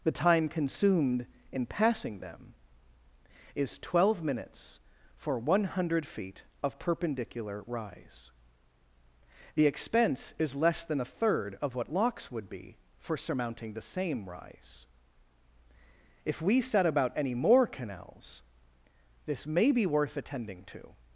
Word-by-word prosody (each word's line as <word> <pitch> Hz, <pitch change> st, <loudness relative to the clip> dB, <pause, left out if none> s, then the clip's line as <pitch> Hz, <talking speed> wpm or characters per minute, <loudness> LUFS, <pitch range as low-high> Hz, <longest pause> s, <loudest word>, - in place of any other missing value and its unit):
The 160 Hz, -, +3 dB
time 165 Hz, -2 st, +4 dB
consumed 145 Hz, -5 st, +2 dB, 0.2 s
in 125 Hz, -2 st, -2 dB
passing 220 Hz, -, +1 dB
them -, -, -14 dB, 1.0 s
is 140 Hz, -2 st, -2 dB
twelve 180 Hz, +1 st, +3 dB
minutes 135 Hz, -7 st, -6 dB, 0.4 s
for 140 Hz, -4 st, -3 dB
one 180 Hz, -, +3 dB
hundred 170 Hz, -4 st, 0 dB
feet 95 Hz, 0 st, -10 dB, 0.2 s
of 140 Hz, -, -2 dB
perpendicular 120 Hz, -, -3 dB
rise. 100 Hz, -, -9 dB, 1.2 s
The 155 Hz, -1 st, +6 dB
expense 220 Hz, -, +1 dB
is 155 Hz, -4 st, 0 dB
less 165 Hz, +3 st, +2 dB
than 155 Hz, -5 st, -1 dB
a -, -, -3 dB
third 110 Hz, -, 0 dB
of 140 Hz, -4 st, -3 dB
what 125 Hz, +4 st, -4 dB
locks 225 Hz, -, 0 dB
would 110 Hz, -6 st, -7 dB
be -, -, -13 dB, 0.2 s
for 65 Hz, -, -4 dB
surmounting 115 Hz, -3 st, -4 dB
the 110 Hz, -, -8 dB
same 145 Hz, -, -3 dB
rise. 70 Hz, -7 st, -14 dB, 1.4 s
If -, -, -3 dB
we 215 Hz, +10 st, +4 dB
set 215 Hz, -7 st, +3 dB
about 145 Hz, -6 st, +3 dB
any 135 Hz, -5 st, -1 dB
more 240 Hz, -, +7 dB
canals, 95 Hz, -, -11 dB, 0.8 s
this 145 Hz, -3 st, -4 dB
may 175 Hz, -, +4 dB
be 240 Hz, -6 st, +3 dB
worth 150 Hz, -3 st, +1 dB
attending 115 Hz, -10 st, -7 dB
to. 95 Hz, -, -15 dB
145 Hz, 130 wpm, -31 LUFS, 115-175 Hz, 1.4 s, more